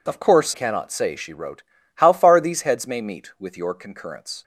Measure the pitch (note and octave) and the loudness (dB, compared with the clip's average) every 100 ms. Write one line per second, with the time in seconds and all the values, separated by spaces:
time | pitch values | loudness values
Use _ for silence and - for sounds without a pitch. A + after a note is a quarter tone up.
0 | - - - E3+ D3 - A#2+ G2+ - - | -10 -2 4 4 4 -6 -4 -4 -6 -6
1 | G#2+ D2 - D2+ D2 D2 _ _ _ - | -6 -6 -14 -12 -14 -14 _ _ _ 2
2 | E3 F3+ F3+ E3+ D#3+ E3+ D3 A#2+ B2 B2 | 4 6 6 6 2 -6 -4 -4 -4 -8
3 | G#2+ E2+ - _ F#2 F2 F2 F2+ G2+ F#2+ | -8 -12 -16 _ -14 -8 -8 -8 -14 -16
4 | F2 D2 - - | -16 -16 -16 -18